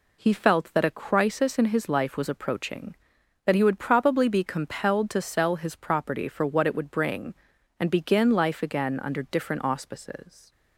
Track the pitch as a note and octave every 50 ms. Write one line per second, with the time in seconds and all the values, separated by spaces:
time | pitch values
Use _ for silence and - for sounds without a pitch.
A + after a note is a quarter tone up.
0 | _ _ _ _ - A3 G#3 - - G#3+ F3+ E3 D#3+ - _ E3 - D#3 _ -
1 | - - G#3 G3 G3+ A3 - - C4+ C4 - - A3+ G#3+ G#3+ A3+ - - D3 C#3
2 | C3+ C3+ - - C#3 - C#3 _ - - B2 G2 - - - - - - - _
3 | _ _ _ _ _ _ _ _ _ - F#3 G3 G#3+ G#3+ G3 - - - A#3+ A#3+
4 | A#3+ C#4+ C4+ C4 B3+ A#3+ G#3 G3 F#3 - - E3+ D3+ - - - - G3+ G3+ G#3+
5 | G#3+ G#3 - G3 - - - E3 E3 E3+ F3 E3 E3 E3 - _ - - E3 D3+
6 | - - C#3 A#2 - - - - D#3 C#3+ C#3+ D#3+ D#3 D#3+ - D#3+ D3 C#3+ - D#3+
7 | D#3 D3 - F#2 - - - _ _ _ _ _ _ _ _ _ F3 F3 - F3
8 | D#3+ - G3 G#3 A3+ A#3+ A#3 F#3 D#3+ D#3+ D#3 - - D3+ - C#3+ C#3 C3+ C3+ C3+
9 | - C3+ C#3 D3 C3+ - - E3 - - D#3 - - C3+ C3 C3+ - _ - -
10 | - - - - - F3 _ - - _ _ _ _ _ _